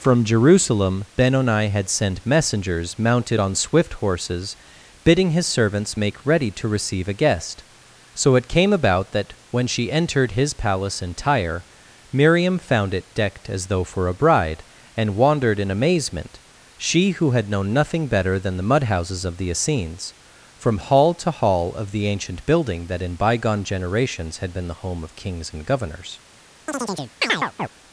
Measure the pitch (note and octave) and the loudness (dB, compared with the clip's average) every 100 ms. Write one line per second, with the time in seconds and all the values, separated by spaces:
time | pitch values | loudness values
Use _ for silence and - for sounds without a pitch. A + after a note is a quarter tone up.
0 | C3+ A#2+ G#2+ A2+ C3 F#3+ - A2 F#2+ F#2+ | 4 4 4 6 6 6 4 2 2 -2
1 | G2 - B2+ C3+ B2+ G#2+ G#2+ G2+ G2 - | -4 0 2 4 2 2 0 -2 -2 -2
2 | G2+ F#2 A2+ D#3 - G#2+ F#2+ E2+ E2+ - | -2 -2 2 2 2 -2 -2 -2 -4 -2
3 | A2+ A#2+ A#2 A2+ G2 F#2+ - D#3 E3+ - | 2 2 2 0 0 -2 2 2 2 -2
4 | G#2 F2 - F2 F#2+ - - - - - | -2 -2 -4 -6 -8 -14 -20 -20 -20 0
5 | D3+ E3+ F#3+ D#3+ E3+ - G#2+ G2+ G#2 - | 4 4 4 2 0 0 2 0 -4 -2
6 | G#2 - C3 E3 A#2 - A2+ G#2 - F#2+ | -2 -2 0 0 0 -4 -2 -2 -2 -4
7 | F#2 G2+ D3 F#2 - - - - - - | -4 0 0 0 -4 -14 -20 -20 -20 -20
8 | - - C#3+ B2+ - E3 G3 G3+ A#2+ F2+ | -18 0 4 4 4 2 4 4 4 2
9 | F#2+ G#2 G2+ - - B2 B2 - A#2 D3+ | 0 -4 -4 -12 -6 -2 -2 -2 -2 0
10 | E3+ C#3+ B2+ G2+ B2+ - G#2+ F#2+ G2 - | 0 0 0 0 -2 0 -2 0 -2 -6
11 | F2 E2 C#3+ C#3 E2+ E2+ - - - - | -8 -4 0 0 0 -6 -10 -20 -20 -20
12 | - C3 D3+ E3+ F3+ F#3 - A#2 G2 F#2 | -6 4 4 4 2 -2 0 0 2 -4
13 | - - G2+ - - F#2+ F#2 F#2+ F2 - | -4 -2 -2 -4 -8 -8 -2 -2 -2 -2
14 | F2+ F2+ D#3 C#3+ D#2+ D#2 - - - - | -2 2 4 4 2 -6 -14 -20 -10 -4
15 | G#2+ G2+ C3+ D3+ B2 G2+ G2 G2 D3 F3+ | -2 4 4 4 2 2 0 0 2 0
16 | - E2 - - - - - - - E3 | -2 -8 -10 -18 -20 -20 -20 -10 -2 0
17 | G3 F3 D#3 B2 G#2 G2+ G2 B2+ D3 E3 | 0 0 2 2 0 -2 0 0 0 -2
18 | D3 G#2+ F#2 F#2+ F#2+ F#2 G2 C#3 A#2 F#2 | 0 0 2 0 -2 -2 2 2 2 -2
19 | E2+ F#2 F2+ F2 F#2 E2+ - C#3+ D#2+ E2+ | -2 -6 -6 -6 -4 -2 -2 -2 -4 -10
20 | - - - - - - B2 G2+ - C#3 | -14 -16 -20 -20 -20 -4 -2 -2 2 4
21 | D#3 F3 F3+ - A2 F#2 F2 - G2+ G#2 | 4 2 -4 0 2 2 -2 -6 -6 -2
22 | G2+ G2 - F2+ - E3 C3+ E2+ E2+ F2+ | -2 -2 -6 -8 0 0 0 -6 -6 -6
23 | F2+ F2 G#2 A#2 A2+ G#2 F#2+ F#2+ F2+ G#2 | -6 -2 0 2 0 -2 -2 -4 -2 -2
24 | C3 - D#2+ - F#2+ F2+ F2 E2 F#2+ F2 | -2 -4 -10 -8 -8 -6 -8 -8 -8 -8
25 | D#2+ - G2+ F2 D#2+ D#2 D#2 C3+ F#2+ D#2 | -10 -10 -10 -10 -10 -10 -4 -4 -4 -10
26 | - - - - - - - C#4 A3+ F3 | -16 -18 -20 -20 -20 -14 -8 -6 -6 -6
27 | B2+ - A#3+ C#4+ A#3+ - D3+ - - | -8 -6 -4 -2 -4 -6 -10 -10 -20